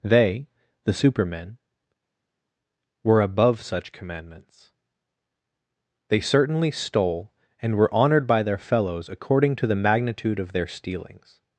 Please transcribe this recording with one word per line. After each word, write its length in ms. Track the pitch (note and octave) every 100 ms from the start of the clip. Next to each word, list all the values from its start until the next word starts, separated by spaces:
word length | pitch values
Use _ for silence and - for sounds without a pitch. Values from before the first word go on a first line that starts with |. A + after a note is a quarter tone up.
They, 440 | G2+ A#2 G#2+ G#2 C#3+ _ _ _
the 100 | -
supermen, 640 | G2+ C#3 B2 F2+ E2+ F2 A#2 _ _ _ _ _ _ _ _ _ _ _ _ _ _
were 180 | A2+ A2
above 400 | G2+ G2 A#2+ A2+
such 320 | - F2+ -
commandments. 760 | - F#2 E2 E2 E2 _ _ _ _ _ _ _ _ _ _ _ _ _ _ _ _ _
They 120 | G#2+
certainly 500 | - C#3 C#3 D#3+ E3
stole 640 | - - A2+ F#2 E2+ G2+ _ _ _
and 160 | A#2 G#2+
were 160 | G#2+
honored 340 | A2 C#3 D3+ B2
by 160 | A2+
their 160 | G#2 G2
fellows 500 | - A#2 F#2+ E2+ E2
according 480 | F#2+ - C3+ C#3+ C#3
to 100 | A2+
the 80 |
magnitude 640 | G2 G#2 A2+ A#2+ A2 A2+ G2+
of 140 | F#2
their 140 | F#2 E2+
stealings. 760 | - - F#2 - F#2+ _ _ _